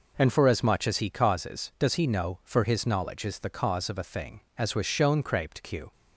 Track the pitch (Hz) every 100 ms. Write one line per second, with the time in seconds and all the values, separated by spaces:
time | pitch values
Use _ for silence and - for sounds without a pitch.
0 | _ - 131 156 135 113 113 95 - -
1 | 104 - 113 90 - - - _ 139 -
2 | 156 101 87 90 _ 127 104 113 120 98
3 | 85 - 104 - - - 117 90 - 95
4 | - - - 113 _ - 113 110 98 -
5 | 147 151 - 101 78 - - 85 - _
6 | _